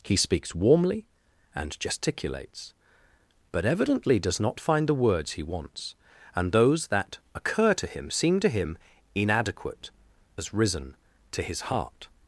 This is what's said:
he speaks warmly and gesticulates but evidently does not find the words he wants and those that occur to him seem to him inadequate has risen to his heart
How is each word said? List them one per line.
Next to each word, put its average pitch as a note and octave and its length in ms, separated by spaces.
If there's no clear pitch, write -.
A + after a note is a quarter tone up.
he - 140
speaks - 400
warmly F3 500
and D2 260
gesticulates - 920
but E2+ 140
evidently F#3+ 540
does F2+ 200
not G#2+ 200
find D#3 280
the D3+ 60
words G#2+ 400
he D#2+ 100
wants D#2+ 520
and F2+ 180
those C3 340
that - 320
occur - 380
to - 140
him C#2 220
seem F3+ 300
to G3+ 100
him F2 280
inadequate G#2+ 760
has - 180
risen E2 420
to - 100
his - 200
heart - 460